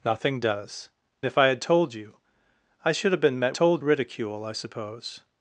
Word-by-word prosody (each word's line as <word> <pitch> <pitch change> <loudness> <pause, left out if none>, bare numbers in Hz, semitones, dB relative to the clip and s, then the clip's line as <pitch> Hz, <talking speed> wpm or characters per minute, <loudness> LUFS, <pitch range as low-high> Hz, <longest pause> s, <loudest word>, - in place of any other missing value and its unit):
Nothing 120 +4 0
does. 105 -4 -4 0.4
If 130 +1 -4
I 135 -2 +8
had 130 -2 +1
told 170 -5 +3
you, 105 -1 -14 0.7
I 160 - +3
should 195 +6 +1
have 180 - +1
been 135 -4 +3
met 125 +1 0
told 170 -2 +3
ridicule, 115 -7 -1
I 110 - -7
suppose. 115 0 -9
125 Hz, 175 wpm, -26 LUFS, 110-150 Hz, 0.7 s, I